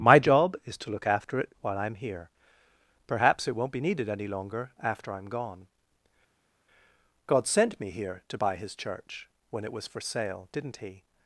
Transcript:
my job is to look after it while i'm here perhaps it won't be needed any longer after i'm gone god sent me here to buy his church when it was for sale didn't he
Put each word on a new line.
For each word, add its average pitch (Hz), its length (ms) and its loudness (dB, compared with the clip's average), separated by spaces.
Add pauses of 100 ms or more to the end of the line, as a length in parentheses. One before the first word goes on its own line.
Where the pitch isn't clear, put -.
my 120 160 12
job 151 480 4
is 117 120 -12
to - 120 -12
look 104 160 -8
after 104 340 0
it - 100 -6 (120)
while 101 160 -4
i'm 107 160 -4
here 95 380 -10 (720)
perhaps 120 420 4
it 123 80 -4
won't 123 160 -4
be 123 80 -6
needed 143 300 -2
any 104 160 -6
longer 101 460 -6 (100)
after 110 320 -4
i'm 98 140 -12
gone 104 400 -10 (1600)
god 131 200 4
sent 220 340 2
me 101 80 -6
here 92 400 -8
to - 80 -10
buy 101 220 0
his 95 180 -12
church - 540 -12 (240)
when 107 120 -6
it 110 80 -8
was 110 140 -10
for - 140 -12
sale 95 500 -6
didn't 143 280 -10
he 95 260 -14 (220)